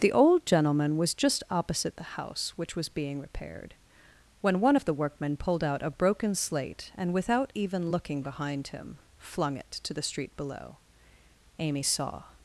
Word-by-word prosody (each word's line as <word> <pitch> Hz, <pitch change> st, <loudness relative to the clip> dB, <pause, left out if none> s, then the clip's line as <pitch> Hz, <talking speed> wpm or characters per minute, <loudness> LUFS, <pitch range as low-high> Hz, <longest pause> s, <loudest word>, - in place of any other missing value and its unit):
The 200 Hz, -, +7 dB
old 330 Hz, +5 st, +7 dB
gentleman 150 Hz, -3 st, +4 dB
was 170 Hz, 0 st, +3 dB
just 280 Hz, -1 st, +3 dB
opposite 175 Hz, -2 st, -1 dB
the -, -, -11 dB
house -, -, -4 dB
which 170 Hz, -, -6 dB
was 165 Hz, -4 st, -3 dB
being 140 Hz, -2 st, -5 dB
repaired, 140 Hz, -, -13 dB, 0.7 s
when 195 Hz, -3 st, +3 dB
one 265 Hz, +6 st, +7 dB
of 275 Hz, -, +5 dB
the 165 Hz, -, +2 dB
workmen 145 Hz, 0 st, -2 dB
pulled 170 Hz, +1 st, -1 dB
out 140 Hz, -2 st, -1 dB
a 160 Hz, -, -2 dB
broken 195 Hz, +5 st, +2 dB
slate 150 Hz, -5 st, -3 dB
and 180 Hz, -2 st, -2 dB
without 235 Hz, +8 st, +2 dB
even 190 Hz, -4 st, -2 dB
looking 165 Hz, -4 st, -2 dB
behind 140 Hz, 0 st, -5 dB
him, -, -, -13 dB, 0.2 s
flung 145 Hz, -6 st, -3 dB
it -, -, -15 dB
to -, -, -6 dB
the 150 Hz, -, -5 dB
street 140 Hz, -2 st, -4 dB
below. 140 Hz, -1 st, -9 dB, 0.8 s
Amy 145 Hz, -3 st, -2 dB
saw 140 Hz, -, +1 dB
165 Hz, 175 wpm, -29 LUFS, 145-190 Hz, 0.8 s, The